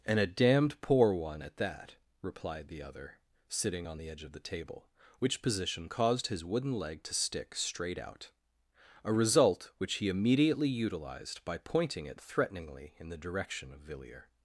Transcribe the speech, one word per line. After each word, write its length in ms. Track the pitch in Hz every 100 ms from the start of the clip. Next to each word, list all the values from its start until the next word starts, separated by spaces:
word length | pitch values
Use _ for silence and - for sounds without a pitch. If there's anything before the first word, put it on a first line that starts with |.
'And 140 | - 107
a 80 | 98
damned 520 | 92 123 139 147 -
poor 320 | - 135 110
one 280 | 92 78 76
at 160 | 71 -
that,' 380 | 101 78 - - _ _
replied 460 | 92 - 87 80 73
the 140 | 78
other, 380 | 69 67 71 - _ _ _
sitting 400 | - 110 87 85
on 140 | 80
the 120 | 80
edge 140 | 78
of 80 | 76
the 80 | 73
table, 500 | - 85 78 - _ _ - _
which 220 | 131 -
position 480 | 131 98 87 - 82
caused 380 | - 117 123 -
his 180 | 90
wooden 280 | 82 113 135
leg 300 | 120 78 80
to 120 | -
stick 400 | - - - -
straight 420 | - - - 87 90
out, 340 | - - - _ _ _ _ _ - -
a 100 | 107
result 580 | 110 113 135 117 87 - _
which 180 | 92 -
he 120 | 101
immediately 600 | 92 113 131 156 139 147
utilized 760 | 120 110 90 69 65 - -
by 120 | - 85
pointing 500 | - 160 170 87 73
it 140 | -
threateningly 760 | - - - 92 80 69 71 _
in 100 | 82
the 100 | 82
direction 540 | 85 92 92 - 65
of 80 | 69
Villiers. 460 | 73 71 64 62 - _